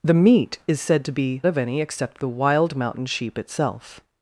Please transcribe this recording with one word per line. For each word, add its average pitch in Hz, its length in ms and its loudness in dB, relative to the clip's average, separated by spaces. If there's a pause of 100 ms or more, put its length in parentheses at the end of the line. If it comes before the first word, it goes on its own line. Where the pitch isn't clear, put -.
The 165 120 4
meat 180 500 6
is 151 160 -2
said 151 240 0
to 151 60 -4
be 131 340 -4
of 180 100 0
any 127 240 -2
except - 380 -8
the 139 100 -4
wild 143 480 0
mountain 123 300 -4
sheep 117 320 -6
itself. 113 640 -6 (220)